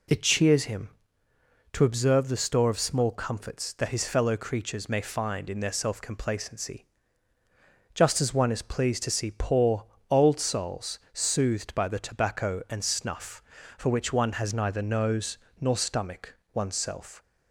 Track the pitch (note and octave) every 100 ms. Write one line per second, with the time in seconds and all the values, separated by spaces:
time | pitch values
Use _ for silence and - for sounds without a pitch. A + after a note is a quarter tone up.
0 | - C#3+ - - D#3 D3 - G2+ G#2 _
1 | _ _ _ _ _ _ _ - C3+ A#2
2 | C3 C3+ C3 B2+ - C3 A#2+ G#2 - B2+
3 | A#2+ - - A2+ - - - - B2 A#2+
4 | - C3+ A#2 A2 - A#2+ G#2 G#2+ - G#2+
5 | - - A2 G2 G2 G2+ G2+ - A2+ G2+
6 | - G2+ - G#2+ - A2 - F#2+ _ _
7 | _ _ _ _ _ _ _ _ _ -
8 | D#3 - C#3 C3+ B2 A2 - - B2+ A2+
9 | - - A2 - - C3 A#2+ A2 - _
10 | _ C3+ D3+ D3 - G#2+ F2 F2+ - -
11 | _ - - - C3 A2 - - G2 G2+
12 | - - G#2+ - G#2 F#2 - A2 - -
13 | - E2+ - - _ - - - C3+ A#2+
14 | - A#2+ A2+ G#2 G#2+ A2+ G#2 G#2 G#2 A2
15 | A2 A2 - - _ _ C3 A#2+ - B2
16 | F#2+ F2 - _ _ A#2 G2 - - -
17 | - - _ _ _